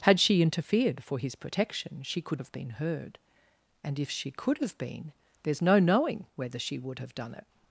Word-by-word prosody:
Had 195 -2 +8
she 195 -1 +7
interfered 170 - +2
for 140 +1 -4
his 130 -1 -5
protection, 170 -5 -3
she 170 +6 -3
could 155 -3 -5
have 135 - -11
been 125 - -9
heard; 155 +6 -5 0.7
and 145 -1 -4
if 145 -2 -3
she 135 - -3
could 270 - -1
have 275 - -3
been, 155 - -9 0.3
there's 150 +1 -2
no 195 +4 +8
knowing 210 - +4
whether 125 -2 -6
she - - -3
would 130 +1 -9
have 130 -1 -11
done 120 -3 -8
it. - - -17
155 Hz, 205 wpm, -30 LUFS, 135-195 Hz, 0.7 s, Had